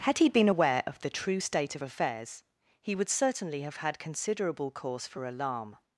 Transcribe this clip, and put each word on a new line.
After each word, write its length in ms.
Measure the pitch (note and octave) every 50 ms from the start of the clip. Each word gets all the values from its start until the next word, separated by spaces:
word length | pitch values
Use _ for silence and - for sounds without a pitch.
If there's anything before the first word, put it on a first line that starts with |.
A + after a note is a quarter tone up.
Had 160 | - C4+ C#4+
he 120 | - E4 C#4+
been 200 | - A#3 G#3+
aware 340 | G#3 F#3+ E3 E3 C#3 B2+ B2+ -
of 140 | - - -
the 80 | - C#3+
true 320 | - - - G3 F#3+ F#3+
state 360 | - - - E3 C#3+ C#3+ -
of 80 | D3
affairs 600 | C#3+ C3 - - E3+ C3+ A#2 A2 A2+ - - - _ _ _ _ _ _ _ _
he 140 | _ G#3+ G3+
would 120 | F#3 G3+ -
certainly 540 | - - C4+ C4 B3+ - G3 E3+ D3 C#3+
have 140 | C#3+ D3 -
had 240 | - - D#3 D3+ -
considerable 720 | - D#3+ D3+ - - G#3+ G#3+ G#3+ G3+ E3+ D3 - C#3+ C3+
cause 340 | C3 - - C3 B2 B2 -
for 180 | - - C#3 B2+
alarm. 540 | B2 B2 B2+ C#3 C3+ B2 A#2 A2 G#2+ G#2 - _ _ _